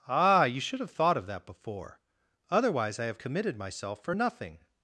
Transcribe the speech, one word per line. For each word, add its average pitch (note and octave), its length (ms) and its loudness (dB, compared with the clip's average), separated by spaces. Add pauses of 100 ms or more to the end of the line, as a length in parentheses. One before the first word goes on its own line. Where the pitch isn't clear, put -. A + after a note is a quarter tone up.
'Ah, E3+ 380 6
you B2+ 140 -2
should B3+ 200 -6
have B3 120 -6
thought E3 280 2
of F#2+ 80 -4
that F#2+ 200 -8
before. G2+ 540 -12 (500)
Otherwise E3 500 2
I A#2 60 -2
have A2+ 140 -6
committed D3+ 400 -4
myself G2+ 460 -8
for F3 120 -4
nothing.' F#3+ 460 -4 (240)